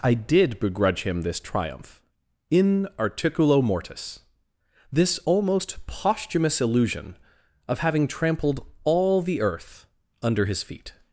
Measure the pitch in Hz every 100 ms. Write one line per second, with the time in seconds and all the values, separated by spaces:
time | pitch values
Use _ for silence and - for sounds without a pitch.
0 | 127 117 107 170 170 101 104 95 98 87
1 | 98 87 85 82 - - 82 64 - -
2 | _ _ _ _ _ 170 196 196 196 -
3 | 107 - 165 - 151 139 113 90 - -
4 | - - _ _ _ _ _ _ _ 143
5 | 180 - - 190 196 190 - - - -
6 | 190 220 - 165 160 - 120 120 113 -
7 | 73 - - _ _ _ - 120 160 156
8 | 143 - 165 160 147 135 - - 151 170
9 | 190 190 175 143 104 85 - - _ _
10 | _ _ 117 107 101 92 - - - -
11 | _